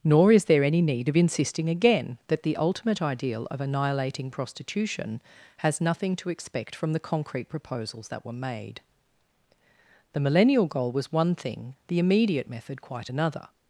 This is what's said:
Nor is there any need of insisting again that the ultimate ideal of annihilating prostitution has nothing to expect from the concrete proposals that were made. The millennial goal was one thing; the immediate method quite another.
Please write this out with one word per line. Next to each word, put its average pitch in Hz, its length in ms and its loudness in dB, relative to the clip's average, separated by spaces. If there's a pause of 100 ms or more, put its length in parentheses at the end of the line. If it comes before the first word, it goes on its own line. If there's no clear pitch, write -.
Nor 160 280 8
is 214 140 8
there 147 180 6
any 156 180 4
need 127 280 0
of 143 60 -2
insisting 160 540 2
again 170 480 2 (100)
that - 160 -2
the 156 140 0
ultimate 190 440 -2
ideal 127 500 -4
of 135 100 -8
annihilating 139 680 -2
prostitution 135 920 -6 (360)
has 156 220 -2
nothing 170 380 0
to - 120 -8
expect - 460 -8
from 156 180 -4
the 160 60 -2
concrete 147 500 -6
proposals 117 600 -10
that 113 160 -10
were 117 80 -10
made. 117 480 -10 (1300)
The 151 60 -2
millennial 190 460 4
goal 127 260 -2
was 135 200 -4
one 165 240 2
thing; 117 400 -10 (120)
the 175 120 0
immediate 190 500 2
method 127 320 -12
quite - 300 -12
another. 143 400 -4 (220)